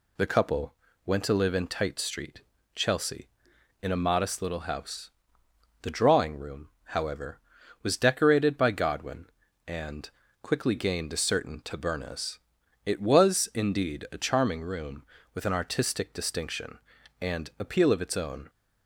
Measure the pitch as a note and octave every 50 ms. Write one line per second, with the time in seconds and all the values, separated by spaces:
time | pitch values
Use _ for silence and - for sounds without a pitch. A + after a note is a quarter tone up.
0 | _ _ _ - G2+ - - A2+ G#2+ - D2+ C#2+ C#2+ - _ _ _ _ _ _
1 | _ - F#2+ G2+ - - G#2+ G2 G2 F#2 F2+ F#2 F#2 - - - G#2 F#2 - -
2 | - - - - D2+ - _ - _ _ _ _ _ _ _ - - - G2 E2+
3 | - - - - - _ _ _ _ _ _ _ _ _ _ _ - F#2+ F#2 F2+
4 | F2 F2 F2 F2+ G2 F#2+ - - F#2+ F2+ F2 E2 D#2 E2 D2 C#2 C#2 - - -
5 | - - _ _ _ _ _ _ _ _ _ _ _ _ _ _ - - D#2 -
6 | A2+ C3+ D#3+ C#3+ F2+ D#2 D2+ C#2+ C#2 D2 C#2 C#2+ D2+ - _ _ _ - - E2
7 | D#2+ D2+ C#2+ C#2 C#2+ C#2+ - _ _ _ _ - - - - _ - G2+ - -
8 | - B2+ B2+ - D#3 D3+ D3+ C#3+ C#3+ D3+ C#3+ - C3 A#2+ G#2 F2 F2+ D#2+ D2 C#2
9 | - C#2+ - F2 E2 - _ _ _ _ _ _ _ - E2+ E2 D#2 D2+ D2 D2+
10 | - - _ _ _ _ _ _ - - D3+ C#3+ - C3 G#2+ - - G2 F2+ E2+
11 | D#2+ D2 D#2 - - - G#2 F2 - - D#2 D2+ _ - - D2 - E2+ E2 D2
12 | - - - - - - - - _ _ _ _ _ _ _ _ _ G2+ G#2 -
13 | G2+ G#2 C3+ E3 F#3+ G3 F#3 - - - - A2+ G#2+ G#2 F#2 G2 F#2+ D#2+ D2 C#2
14 | - - - - - - - C3 C3+ G#2+ E2 D#2+ D#2+ F2 F#2+ E2+ D#2 C#2+ C2+ -
15 | - _ - - _ _ _ F#2 - G#2 F#2 F2+ E2+ - - - B2+ - - -
16 | G2 - _ - - - - E2+ D#2+ D#2 - - - - - - _ _ - _
17 | _ - _ _ F2+ F2+ F2 E2+ D#2 - _ _ G#2+ - - F3+ F3 D3 G#2+ E2+
18 | F2+ - - G2 E2 D2 C2 C#2 C#2+ - _ _ _ _ _ _ _